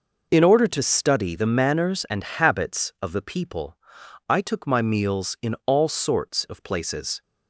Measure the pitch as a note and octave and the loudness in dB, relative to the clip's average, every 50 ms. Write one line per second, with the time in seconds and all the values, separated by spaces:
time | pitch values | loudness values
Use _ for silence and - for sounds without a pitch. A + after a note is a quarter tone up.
0 | _ _ _ _ _ _ - D#3+ E3 F3+ G#3 A3+ A#3+ G3+ - D3 B2+ - - - | _ _ _ _ _ _ 4 6 8 8 8 6 4 2 0 -2 -2 -2 -2 0
1 | - D3 C#3 A#2 G#2 F2 E2+ D#2+ A2 A2 A#2 B2+ C3 C3+ D3 E3 E3+ F3+ F#3+ F#3 | 2 2 2 2 0 -4 -2 -2 0 0 2 2 2 2 2 0 0 -2 -2 -6
2 | - - G#2+ G2+ - - - - E3 D#3 A2+ F#2+ E2+ - - - - - _ _ | -6 -6 -6 -6 -6 -8 -2 2 2 2 2 2 -4 -4 -4 -8 -8 -8 _ _
3 | - F2 E2+ G2+ - - - F3+ F3 - - E2+ D2 C#2+ - _ _ - - - | -8 -4 -4 -6 -6 -4 -8 -8 -8 -6 -6 -8 -8 -8 -12 _ _ -20 -20 -20
4 | - - - - _ - B2+ F#3 G3+ - A3 - - C#3+ C3 A#2+ A2+ A2 A2 G#2 | -20 -20 -20 -18 _ -2 -2 -2 0 -4 -6 -6 -2 0 0 2 2 2 2 2
5 | G2+ G2+ G2 G2 F#2 - - _ - A2+ A2 - _ - C3+ C#3+ D#3+ D3+ - - | 2 0 0 -2 -4 -6 -8 _ -6 -6 -6 -2 _ 2 2 2 2 0 -2 -4
6 | - - B2+ F#2 - _ - - - - - - _ - G2 F2 E2 - - D#2 | -2 0 0 0 -2 _ -6 -6 -6 -6 -14 -16 _ -4 -4 -4 -4 -4 -8 -8
7 | D2 - - - _ _ _ _ _ | -8 -8 -10 -10 _ _ _ _ _